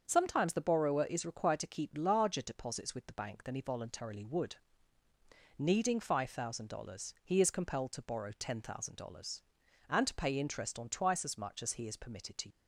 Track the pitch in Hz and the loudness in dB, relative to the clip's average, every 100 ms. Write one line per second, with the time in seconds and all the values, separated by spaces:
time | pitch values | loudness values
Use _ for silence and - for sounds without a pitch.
0 | - 339 359 - 175 - 160 160 151 143 | 6 4 6 2 2 2 4 6 6 4
1 | 151 165 170 - 180 156 165 - 147 147 | 2 0 -4 0 2 2 0 -4 -4 0
2 | 170 220 214 160 - - 120 113 - 127 | 4 4 4 0 -6 -6 -6 -6 -6 -8
3 | - - 104 107 - 131 131 123 117 - | -8 -6 -6 -6 -6 -4 -2 -4 -4 -6
4 | 117 104 107 165 131 - _ _ _ _ | -8 -8 -2 -2 -2 -6 _ _ _ _
5 | _ _ - - - - 147 208 233 233 | _ _ -20 -20 -20 0 4 4 4 2
6 | - 147 131 - 117 113 110 107 104 92 | 2 0 2 -4 -4 -4 -6 -8 -8 -10
7 | - - - 185 185 - 180 139 131 - | -12 -14 2 6 6 4 -2 -2 -2 -6
8 | - 117 104 - - 113 - 104 - - | -6 -4 -4 -6 -4 -4 -6 -8 -8 -8
9 | - - - - _ _ _ _ - 170 | -12 -10 -10 -10 _ _ _ _ 0 2
10 | 254 - 147 135 143 - 110 - 120 - | 2 0 0 2 0 -2 -4 -6 -6 0
11 | 185 180 143 - 101 - 117 - 113 - | 2 2 -2 -6 -6 -4 -6 -4 -6 -8
12 | - 101 - - 104 _ | -10 -10 -10 -10 -10 _